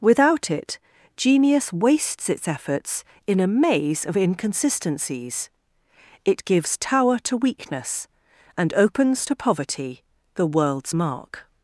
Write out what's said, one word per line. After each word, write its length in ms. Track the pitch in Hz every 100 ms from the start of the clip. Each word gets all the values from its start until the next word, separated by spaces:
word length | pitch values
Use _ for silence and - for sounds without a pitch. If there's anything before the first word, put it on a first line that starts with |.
Without 480 | 214 233 285 320 -
it, 300 | 151 - - _ _ _
genius 560 | - 254 269 277 285 -
wastes 560 | 170 233 302 - - -
its 200 | - -
efforts 560 | 147 - 139 - - - _ -
in 120 | 190
a 80 | 185
maze 580 | 226 330 165 147 156
of 120 | - 196
inconsistencies. 1300 | 185 185 220 - 294 - 175 147 - 131 123 - - _ _ _ _ _ - _
It 200 | - 196 -
gives 320 | 185 - -
tower 400 | - 269 247 247
to 160 | - 247
weakness, 720 | 262 - - 139 - - - _ _ _ _ -
and 160 | 170
opens 520 | - 208 - 262 262
to 120 | - 285
poverty 680 | 254 175 139 - 131 123 _ _ _ -
the 100 | 165
world's 500 | 156 147 135 -
mark. 560 | 165 165 123 - - - _